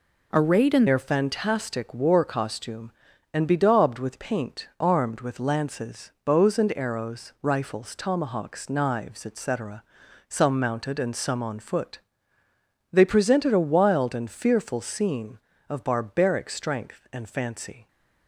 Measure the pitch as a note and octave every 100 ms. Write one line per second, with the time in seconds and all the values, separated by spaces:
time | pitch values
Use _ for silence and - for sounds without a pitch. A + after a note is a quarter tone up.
0 | _ _ _ D#3 D#3 F#3 C#4 C#4 G3+ C3
1 | - C#3 C#3 - G#3 A3 - C3 A2+ A#2
2 | C#3+ F3+ - B2 A2 - - A2+ A2+ _
3 | _ _ _ D#3 D#3+ F3 G3 A3+ D3+ A#2
4 | C3 - - G#3 B2 - - _ E3+ F3
5 | A#2+ A2+ B2 - C3 D3+ D3 - A2+ A#2+
6 | - _ - D#3 G#3 G#3 G#3+ - B2+ A2+
7 | A2+ A#2 - _ C#3+ C#3 C3+ G#2+ - -
8 | F#3+ F3+ C#3+ A#2 G2+ - - C#3+ C#3+ A#2+
9 | - A2+ A2+ - - B2 G#2+ G#2+ _ _
10 | - - _ - D3 C3 B2 A2+ C3+ C#3
11 | A#2+ A#2 - B2 A#2 G#2+ - F3 - -
12 | _ _ _ _ _ _ _ _ _ F3
13 | F#3 G#3+ G3 C#4 C#4+ G3+ D#3 D#3+ G3+ E3
14 | B2 A#2+ A#2 - A#3+ A#3+ - A#2+ - -
15 | G#3 B2+ A2 A#2 _ _ _ C#3+ - A#2+
16 | A2 - F#3+ C#3+ - - - C3 - -
17 | _ B2+ A2+ - A#2+ A2+ - - _ _
18 | _ _